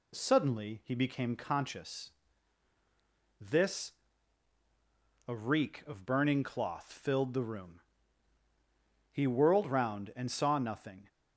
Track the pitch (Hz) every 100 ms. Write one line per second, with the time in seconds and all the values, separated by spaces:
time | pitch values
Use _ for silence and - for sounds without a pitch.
0 | _ - - 262 147 113 104 110 - 123
1 | 127 - 123 117 - 143 131 92 85 -
2 | - _ _ _ _ _ _ _ _ _
3 | _ _ _ _ 101 151 190 - - _
4 | _ _ _ _ _ _ _ _ _ _
5 | _ _ - 117 110 156 131 - - 104
6 | 95 131 147 143 131 - 101 82 - -
7 | - 135 131 127 113 110 90 82 _ _
8 | _ _ _ _ _ _ _ _ _ _
9 | _ - 139 123 151 196 170 131 117 104
10 | 101 123 123 - 143 147 120 104 110 95
11 | 101 _ _